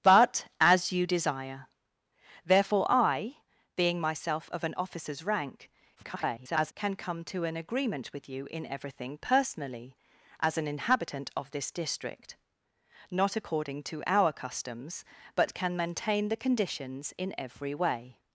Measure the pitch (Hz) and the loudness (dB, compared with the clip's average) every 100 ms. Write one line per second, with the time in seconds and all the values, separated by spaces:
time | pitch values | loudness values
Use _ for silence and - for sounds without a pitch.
0 | 196 190 247 - - _ 165 180 - 180 | 10 8 8 2 -8 _ 6 6 4 0
1 | 175 175 165 135 135 135 135 _ _ _ | 2 2 0 -4 -8 -12 -16 _ _ _
2 | _ _ - - 160 190 196 202 - 254 | _ _ -20 -20 4 4 6 2 4 6
3 | 185 135 214 - _ _ _ - 175 175 | 6 2 -4 -10 _ _ _ 0 2 2
4 | 160 160 - 160 - 170 160 - 185 165 | -2 -2 -2 -2 -2 -4 -2 -2 -4 -6
5 | - 139 165 208 139 - - _ _ _ | -8 -6 -2 -2 -2 -10 -20 _ _ _
6 | - - 139 120 127 156 156 - 202 196 | -12 -2 -2 -2 -2 0 0 -2 -4 -4
7 | - 165 165 185 165 165 160 247 269 147 | -6 -6 -6 -4 -2 -4 -4 -2 -2 -2
8 | 120 143 - 131 139 165 151 139 143 - | -6 -12 -8 -8 -6 -8 -6 -8 -8 -10
9 | 127 147 - 262 262 - 135 123 123 _ | -10 -8 2 2 2 -6 -8 -10 -14 _
10 | _ _ _ - 160 165 151 147 - 247 | _ _ _ -2 0 0 -2 -4 0 0
11 | - 135 139 - 139 147 - - 156 - | 0 -6 -6 -6 -6 -8 -6 -6 -6 -6
12 | 120 - - - _ _ _ _ _ - | -8 -10 -20 -20 _ _ _ _ _ -20
13 | - 180 196 220 - 156 151 165 - 156 | -6 0 2 0 -2 -4 -2 -6 -8 -6
14 | - 202 175 - 127 - - 117 143 - | 0 4 4 0 -10 -8 -8 -10 -10 -14
15 | - - - - 165 - 180 175 170 170 | -18 -20 -6 0 0 0 -2 -2 -4 -4
16 | - 208 208 226 262 240 190 - 131 131 | 0 0 0 -2 0 0 0 -4 -8 -8
17 | 143 - 190 - 131 - 143 147 175 120 | -10 -6 -6 -6 -8 -6 -6 0 0 0
18 | 123 - _ | -8 -20 _